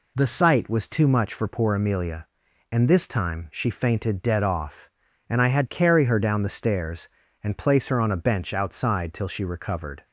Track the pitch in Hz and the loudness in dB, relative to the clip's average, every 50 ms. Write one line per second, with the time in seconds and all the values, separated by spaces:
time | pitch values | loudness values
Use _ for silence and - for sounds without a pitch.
0 | _ _ _ 127 139 123 - - 180 165 151 123 - - 110 113 - - - - | _ _ _ 0 0 0 2 4 4 4 4 4 2 0 -2 -2 -2 -2 0 2
1 | 156 139 131 120 107 - - - 113 104 - - 117 107 104 98 104 104 101 92 | 4 4 4 2 2 -2 -4 -6 -6 -4 -2 -2 0 0 2 2 2 0 0 0
2 | 87 85 80 80 82 _ _ _ _ _ _ _ _ _ 117 117 120 127 175 180 | -2 -4 -6 -8 -12 _ _ _ _ _ _ _ _ _ 0 2 4 4 4 2
3 | - - - 117 92 85 82 82 82 78 - - - 123 - - - 120 117 104 | 2 0 -2 -2 -2 -2 -4 -6 -8 -12 -12 -4 -4 -4 -2 0 0 0 0 0
4 | - 113 101 90 - 117 110 104 101 98 90 82 76 69 - - - _ _ _ | 0 -2 -4 -2 0 0 0 2 2 0 0 -2 -4 -8 -12 -20 -20 _ _ _
5 | _ _ _ _ _ _ 117 120 123 123 131 143 139 - - - 175 170 170 160 | _ _ _ _ _ _ 0 0 2 2 2 0 -2 -2 -2 0 2 4 4 4
6 | 139 120 120 107 101 107 104 104 101 98 - - - 117 104 92 82 80 85 - | 4 4 2 2 2 0 0 0 0 -2 -4 -2 -2 0 0 0 -2 -6 -8 -10
7 | - _ _ _ _ _ _ _ - 104 101 - - 143 139 139 - - 131 120 | -12 _ _ _ _ _ _ _ -6 -6 -6 -2 0 2 2 2 2 0 0 0
8 | 113 107 98 87 - 123 110 92 87 - - 95 98 90 - - - 117 104 92 | 0 0 -2 0 0 0 0 0 -4 -4 -4 -4 -2 -2 -2 -2 0 0 0 0
9 | 87 85 - - 101 90 - - 101 87 87 - - - 92 85 82 73 71 71 | -2 -6 -6 -6 -6 -6 -4 -6 -4 -4 -6 -6 -4 -6 -6 -4 -6 -10 -12 -14
10 | _ _ | _ _